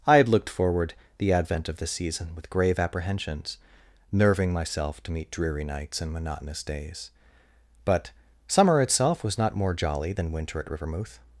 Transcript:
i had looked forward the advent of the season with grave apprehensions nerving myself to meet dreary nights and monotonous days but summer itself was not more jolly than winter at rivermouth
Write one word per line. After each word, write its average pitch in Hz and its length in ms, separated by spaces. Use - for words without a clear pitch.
i 147 120
had 135 100
looked 110 220
forward 87 440
the 98 140
advent 82 380
of 80 80
the - 100
season 82 480
with 82 140
grave 92 300
apprehensions 87 760
nerving 98 400
myself 78 520
to - 80
meet 80 200
dreary 78 320
nights 73 380
and 82 100
monotonous 80 520
days 73 480
but - 260
summer 185 340
itself 135 420
was 107 140
not 110 180
more 95 180
jolly 78 380
than 85 200
winter 80 280
at 73 100
rivermouth 82 500